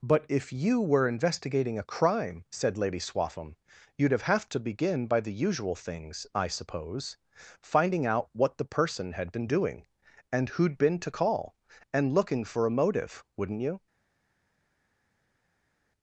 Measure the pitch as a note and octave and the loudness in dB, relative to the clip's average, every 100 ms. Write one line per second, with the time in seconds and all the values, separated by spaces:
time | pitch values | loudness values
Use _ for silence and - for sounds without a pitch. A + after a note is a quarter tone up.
0 | B2 D3+ - C#3 - C3 F#3 B3 F#3+ C#3 | 4 2 4 -2 -2 -2 0 2 4 4
1 | B2+ A#2 E3 - C#3 C3+ A#2+ A2 - - | 4 2 0 -2 -2 0 0 -4 -6 2
2 | E3 A3 A#2 E2+ - - B2+ G2+ G2 F2+ | 2 4 -4 -8 -14 0 0 2 -2 -2
3 | - F#2+ E2 - D#2 - _ - - - | -4 -2 -2 -4 -12 -14 _ -20 -18 0
4 | C#3+ B2 - G#3 - C3+ A#2 G#2 F3+ D#3 | 2 2 2 0 0 -4 -4 -2 0 0
5 | A#2 A#2 G#2+ G2+ F3+ D#3 G2 F2 - E2+ | 2 0 0 -2 -2 -2 -4 -4 -6 -8
6 | D#2 - - G#2 F2+ - F#2 F2 D#2+ A2 | -10 -12 -6 -4 -2 -4 -8 -8 -8 -8
7 | - - _ - - - - D3+ F3+ F3+ | -10 -14 _ -20 -20 -20 0 2 2 0
8 | B2 A2 - G#2+ C3 - C#3 - E3 - | 0 0 -2 0 0 0 -4 0 0 -2
9 | F#2 E2+ F2 A#2 A#2 D#3 C3 A#1 - _ | -6 -6 -6 -4 -2 0 0 -6 -18 _
10 | _ - _ B2+ B2+ - F3 C#3 D3 F3 | _ -20 _ -2 0 2 0 4 2 2
11 | D#3+ - F3+ A3+ - _ _ - _ C#3 | -6 -2 0 0 -6 _ _ -20 _ 2
12 | C#3 D#3+ F#3+ C3 G#2+ A#2+ A2+ A#2+ F3 D3 | 4 4 2 -2 -2 0 2 4 2 0
13 | - - - - F#2+ G#2+ C3 F#3 _ _ | -4 -12 -16 -6 -4 -2 -4 -6 _ _
14 | _ _ _ _ _ _ _ _ _ _ | _ _ _ _ _ _ _ _ _ _
15 | _ _ _ _ _ _ _ _ _ _ | _ _ _ _ _ _ _ _ _ _